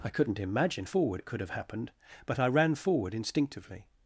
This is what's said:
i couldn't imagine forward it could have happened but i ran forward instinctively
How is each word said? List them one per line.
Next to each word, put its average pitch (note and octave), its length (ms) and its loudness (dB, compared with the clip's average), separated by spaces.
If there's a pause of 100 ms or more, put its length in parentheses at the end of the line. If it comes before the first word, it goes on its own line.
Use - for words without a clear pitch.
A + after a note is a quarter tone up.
i - 60 -4
couldn't A2 300 2
imagine G#2 460 0
forward A#2+ 380 0
it - 100 -10
could G#2 140 -6
have F#2+ 120 -4
happened - 400 -6 (340)
but B2+ 120 -2
i B2+ 100 2
ran D3+ 280 4
forward A#2 380 0
instinctively A2+ 760 -4 (180)